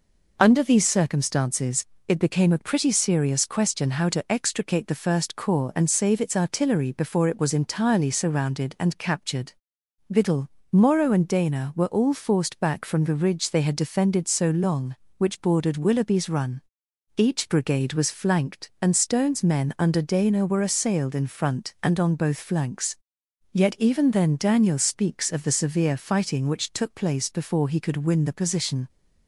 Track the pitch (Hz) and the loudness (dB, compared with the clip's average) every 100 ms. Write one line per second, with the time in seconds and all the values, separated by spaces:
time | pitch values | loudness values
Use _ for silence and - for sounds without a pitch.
0 | _ _ _ - 202 247 277 233 - 196 | _ _ _ 4 6 6 6 4 4 2
1 | 160 147 - 147 131 - 127 127 - - | 2 0 -2 -2 -2 -2 -4 -4 -8 -16
2 | - 175 - 180 180 170 - 285 285 214 | -4 0 0 2 2 2 0 -2 0 0
3 | - 170 143 135 - - 214 - 139 135 | 0 2 2 0 -2 -2 -2 0 -2 0
4 | 175 170 - 170 - - - 170 - 151 | 0 -2 -2 -4 -2 -4 -2 -2 -2 -4
5 | 180 170 - - - 165 131 - 165 - | 0 0 -2 -6 -2 -2 -2 0 0 2
6 | 202 214 240 196 175 - 277 196 131 - | 2 0 0 -2 -2 0 0 0 -2 -4
7 | 156 175 165 - 151 147 147 - 226 220 | -2 0 0 0 0 0 -2 -2 0 2
8 | 143 - 175 147 135 135 135 - 175 - | 0 -2 -2 0 -2 -4 -6 -2 -4 -2
9 | 175 156 - 131 127 _ _ _ _ _ | -4 -4 -4 -8 -8 _ _ _ _ _
10 | _ 196 196 147 139 - _ 185 247 311 | _ 0 2 0 -4 -14 _ 4 6 4
11 | 294 196 175 185 170 139 135 165 175 202 | 2 2 2 0 0 -2 -4 -2 0 0
12 | 254 277 - 196 170 - 170 147 - 160 | 0 -2 0 0 0 -2 -4 -4 -4 -2
13 | 156 151 185 170 - 165 151 151 160 - | 0 0 0 -2 -2 0 0 -2 -2 0
14 | 190 185 165 - 170 160 190 147 127 131 | 2 0 -2 -2 0 0 0 -2 -4 -10
15 | - _ 190 - 180 170 156 151 160 233 | -18 _ -2 0 0 2 0 0 0 0
16 | 214 196 170 156 127 127 _ _ _ _ | 2 0 0 -2 -2 -6 _ _ _ _
17 | _ - 226 - - 160 135 139 131 151 | _ 0 0 0 0 0 2 -2 0 -2
18 | 151 - 190 180 135 - - _ 180 175 | -2 -2 0 0 0 -8 -20 _ 0 0
19 | - 240 277 277 175 151 139 - 165 165 | 0 0 0 0 2 2 -2 0 0 2
20 | 151 185 214 202 190 196 196 - 240 180 | 0 0 2 2 0 0 0 -2 0 0
21 | 135 139 135 - 151 127 - _ 156 175 | 0 -2 -4 -2 -2 -2 -8 _ -2 2
22 | 170 160 156 143 - 175 131 - - - | 2 2 0 -2 -4 -2 -2 -6 -10 -10
23 | _ _ _ _ _ 180 196 - 226 262 | _ _ _ _ _ 0 0 2 0 4
24 | 285 214 170 143 202 233 208 143 - - | 2 4 2 2 2 4 4 2 -2 -2
25 | 190 - - 160 147 - 151 160 160 135 | -4 -2 -6 -4 -2 -2 -2 0 0 -2
26 | - 196 196 139 135 156 - - 226 - | -2 -2 0 -2 -2 -2 -6 -6 -6 -2
27 | 185 135 - - - 165 139 160 170 143 | -2 -2 -4 -6 -4 -2 0 -2 -2 -2
28 | 151 165 151 - 180 175 - 131 127 _ | 0 0 0 -2 -4 -2 -4 -6 -6 _
29 | _ _ | _ _